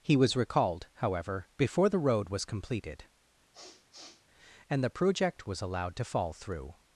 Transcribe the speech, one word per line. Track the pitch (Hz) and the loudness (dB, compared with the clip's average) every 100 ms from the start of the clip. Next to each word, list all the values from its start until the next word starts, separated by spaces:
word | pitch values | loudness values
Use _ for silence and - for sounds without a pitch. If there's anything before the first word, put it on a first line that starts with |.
He | - 143 | 4 6
was | 127 | 6
recalled, | 127 117 151 107 87 - | 4 2 2 2 -2 -12
however, | - 110 90 85 98 - - | -4 -2 -2 -4 -6 -8 -2
before | 143 - 196 | 0 4 4
the | 190 | 4
road | 139 113 95 | 2 2 0
was | 98 | -6
completed; | - 107 - 113 78 - - _ _ _ _ - - - _ - - - _ _ - - - | -4 -6 -4 -6 -6 -14 -18 _ _ _ _ -20 -20 -20 _ -20 -20 -20 _ _ -20 -20 -4
and | 143 | 0
the | 123 | 0
project | - 180 185 180 - - | 2 0 2 0 -2 -8
was | 95 | -6
allowed | 92 92 90 90 | -4 -4 -4 -4
to | |
fall | 120 123 87 | -4 -2 -2
through. | - - 82 67 - _ | -6 -8 -8 -8 -16 _